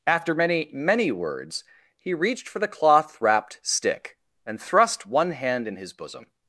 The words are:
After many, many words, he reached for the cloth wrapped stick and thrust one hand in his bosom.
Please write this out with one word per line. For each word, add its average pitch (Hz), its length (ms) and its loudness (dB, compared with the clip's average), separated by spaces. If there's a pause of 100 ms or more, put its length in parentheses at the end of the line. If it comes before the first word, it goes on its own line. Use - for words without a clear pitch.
After 165 260 0
many, 170 400 0
many 170 380 0
words, 78 520 -8 (340)
he 185 160 -6
reached 185 340 -4
for - 120 -10
the 214 80 0
cloth 156 520 4
wrapped 107 420 2
stick - 560 -4 (280)
and 110 140 -10
thrust - 460 2
one 151 260 0
hand 127 360 -4
in 101 80 -8
his 92 180 -14
bosom. - 340 -16 (200)